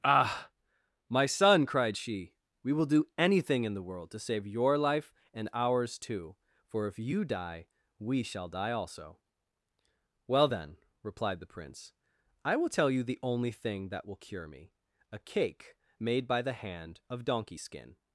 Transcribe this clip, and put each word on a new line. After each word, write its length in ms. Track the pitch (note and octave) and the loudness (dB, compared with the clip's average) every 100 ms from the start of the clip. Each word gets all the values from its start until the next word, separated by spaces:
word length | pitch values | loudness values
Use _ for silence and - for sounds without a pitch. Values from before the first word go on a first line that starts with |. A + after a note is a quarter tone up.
'Ah! 460 | C#3 C#3 A#2 - - _ _ _ _ _ _ | 8 6 6 -2 -10 _ _ _ _ _ _
my 160 | B2 | 2
son,' 400 | C#3 - G3 F#3+ | 2 6 8 8
cried 300 | C#3 C#3 A#2 | 6 2 0
she, 400 | G2+ - G2+ F2+ _ _ _ | -2 -6 -8 -8 _ _ _
'we 100 | B2 | -2
will 120 | D3+ | 0
do 200 | D3+ D3+ D3+ - | 6 4 4 2
anything 460 | F3 G3 - C3 | 4 4 4 0
in 120 | A2+ | 0
the 80 | G2 | -4
world 260 | F2+ F#2 E2 | -6 -10 -10
to 80 | A2 | -10
save 280 | - A2 G2+ | -4 -4 -2
your 300 | A2 B2+ D3 | 2 4 4
life 360 | D3 D3+ - _ _ | 2 0 -4 _ _
and 140 | A2 A2 | -8 -6
ours 460 | A#2 B2 B2 A#2+ - | -2 2 2 0 -6
too, 380 | - G#2 D#2+ - _ _ | -8 -6 -8 -16 _ _
for 220 | _ A2 G#2 | _ -4 -4
if 120 | G#2 | -6
you 260 | A#2 F#3 | -4 -2
die, 420 | E3+ G2 F2 E2 - _ _ _ | -2 -4 -6 -10 -16 _ _ _
we 260 | G#2+ C3 | -2 -2
shall 240 | A#2 G2+ F2+ | -2 -8 -8
die 240 | F2 G#2+ | -4 -2
also.' 480 | A#2+ F2 - D#2+ - _ _ _ _ _ _ _ _ _ _ - | -4 -6 -10 -16 -18 _ _ _ _ _ _ _ _ _ _ 0
'Well, 200 | C3 | 4
then,' 320 | D3 G#2 D2+ F2+ _ _ | 4 2 -6 -16 _ _
replied 380 | G#2+ - A2 F2+ | -14 -4 -4 -4
the 120 | E2+ | -10
prince, 420 | - D2 C#2+ - _ _ _ _ _ | -14 -14 -16 -20 _ _ _ _ _
'I 120 | D3 B3 | -4 -2
will 120 | E4+ | 0
tell 220 | - C#3+ | 2 2
you 120 | C3 | 0
the 160 | B2 B2 | -2 -4
only 280 | B2+ A#2+ A#2+ | -2 -2 -2
thing 380 | A2 A#2 G2 F#2+ | -4 -6 -6 -6
that 160 | G2 | -10
will 120 | G2+ F#2+ | -10 -16
cure 300 | - F#2+ D#2+ | -12 -12 -12
me 240 | C#2 E2+ _ _ _ _ | -16 -20 _ _ _ _
a 80 | G#2+ | -16
cake 580 | - G#3 B2 - - _ _ _ | -6 -2 -2 -2 -20 _ _ _
made 280 | A2+ B2 B2 | 0 0 0
by 140 | A#2+ | -2
the 100 | B2+ | -2
hand 480 | A#2+ G#2 F2 E2 F2+ _ | -6 -10 -10 -12 -16 _
of 160 | B2 | -6
"Donkey 320 | A#2+ A#2+ - E2 | -2 -2 -4 -14
Skin." 400 | - D2 A#1 - _ | -14 -14 -16 -20 _